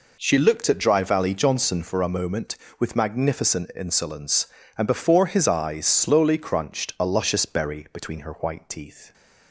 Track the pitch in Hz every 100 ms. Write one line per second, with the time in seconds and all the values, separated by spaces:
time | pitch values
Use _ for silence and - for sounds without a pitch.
0 | _ _ - 139 170 226 - 92 110 101
1 | 95 98 95 98 139 127 - 87 82 92
2 | 90 92 90 104 - - - - 117 -
3 | 107 113 139 131 147 90 85 - 92 -
4 | 80 76 73 - - - - - 107 120
5 | - 170 190 202 147 82 78 78 - -
6 | - 151 156 156 - 85 78 - - -
7 | 90 101 - 104 - 82 76 76 73 85
8 | - 78 80 78 82 82 _ 82 73 -
9 | - _ _ _ _